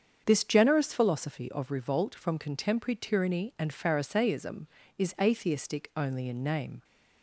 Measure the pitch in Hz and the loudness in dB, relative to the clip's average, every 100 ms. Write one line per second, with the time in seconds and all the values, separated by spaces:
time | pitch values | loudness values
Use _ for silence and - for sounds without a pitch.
0 | _ _ - 214 - 214 233 311 285 - | _ _ 4 4 6 6 6 4 2 2
1 | 214 151 143 - 127 - 135 139 120 139 | 2 2 -4 -8 -8 -6 -4 -4 0 0
2 | 208 - - 160 151 139 - 226 - 233 | 0 -4 -4 -4 -4 -4 -2 -2 -2 -6
3 | - 202 185 175 214 - 156 - 175 151 | 0 0 2 -2 -4 -4 -6 -2 0 0
4 | 143 208 240 143 - - 151 - - - | 2 0 2 0 -6 -10 -14 -20 -20 -2
5 | 180 - 202 233 185 147 - 147 - - | -2 2 2 2 0 -2 -4 -8 -6 -4
6 | 143 131 127 123 139 156 123 120 _ _ | -2 -2 -4 -4 -2 -2 -4 -12 _ _
7 | _ _ | _ _